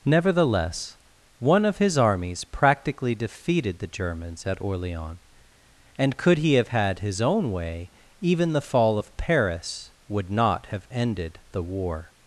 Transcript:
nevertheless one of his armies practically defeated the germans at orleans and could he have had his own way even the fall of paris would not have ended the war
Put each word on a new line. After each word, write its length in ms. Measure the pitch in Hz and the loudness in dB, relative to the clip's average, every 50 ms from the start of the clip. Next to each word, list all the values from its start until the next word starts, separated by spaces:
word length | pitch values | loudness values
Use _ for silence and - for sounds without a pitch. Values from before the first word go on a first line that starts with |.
| - | 2
nevertheless 920 | 139 151 170 170 196 175 175 170 131 107 92 80 82 - - - - - _ _ _ _ _ _ _ _ _ | 4 2 4 4 2 2 4 4 4 2 0 0 -2 -6 -8 -12 -12 -16 _ _ _ _ _ _ _ _ _
one 260 | 120 135 175 208 214 | 2 4 4 4 4
of 120 | 214 190 | 2 2
his 200 | - 202 202 165 | 2 0 2 4
armies 460 | 143 120 107 98 90 90 90 90 - - | 4 4 4 4 2 -2 -6 -6 -8 -10
practically 720 | _ - - 147 139 143 - - 156 135 - 131 123 117 | _ -2 4 4 4 4 4 -2 -6 -6 -2 -2 -2 -2
defeated 640 | 104 117 107 - - - - 175 170 131 101 87 - | -2 -4 -8 -8 -8 -2 0 0 0 0 -2 -4 -4
the 80 | 101 | -8
germans 600 | 85 - - 92 87 85 82 85 85 85 - - | -10 -6 -6 -4 -4 -4 -6 -8 -10 -10 -8 -4
at 140 | 95 95 - | -4 -4 -4
orleans 580 | - 101 95 90 90 90 87 82 80 78 82 87 _ - - - - _ _ _ _ _ _ _ _ - _ - | -2 -4 -4 -4 -4 -6 -6 -6 -8 -10 -12 -14 _ -20 -20 -20 -20 _ _ _ _ _ _ _ _ -18 _ -2
and 180 | 135 139 127 | 0 0 0
could 220 | - - 180 175 151 | 2 2 4 4 4
he 160 | 156 160 139 | 4 4 4
have 140 | 127 110 - | 4 2 2
had 320 | 120 117 104 98 95 - | 0 0 0 0 -2 -2
his 200 | 101 104 95 95 | -4 -6 -2 0
own 320 | 113 135 190 226 185 120 | 0 0 2 0 0 -2
way 380 | 95 87 85 82 82 85 90 - _ - - - _ _ | -4 -4 -4 -6 -6 -8 -10 -14 _ -20 -20 -20 _ _
even 320 | 202 170 180 165 175 170 | 0 0 2 2 2 0
the 100 | 156 143 | 0 -2
fall 360 | - - - 127 113 110 107 | -2 2 2 4 4 4 2
of 200 | 104 104 - - | 0 -4 -6 -8
paris 760 | - - - 170 147 110 92 85 87 - - - - - - _ _ _ | -6 -2 0 2 2 2 0 -2 -6 -8 -12 -12 -12 -16 -20 _ _ _
would 220 | - 104 104 95 87 | -6 -4 -4 -4 -2
not 380 | 101 110 117 107 90 - - | 0 2 2 2 2 0 -4
have 180 | - - 98 - _ | -10 -10 -10 -10 _
ended 480 | 123 120 120 120 107 90 85 82 - - - - | -4 -4 -2 -2 -2 -4 -6 -8 -10 -16 -20 -8
the 100 | - 98 | -8 -6
war 500 | 85 87 95 98 92 90 82 78 80 - _ _ _ | -6 -4 -6 -4 -4 -4 -4 -6 -10 -14 _ _ _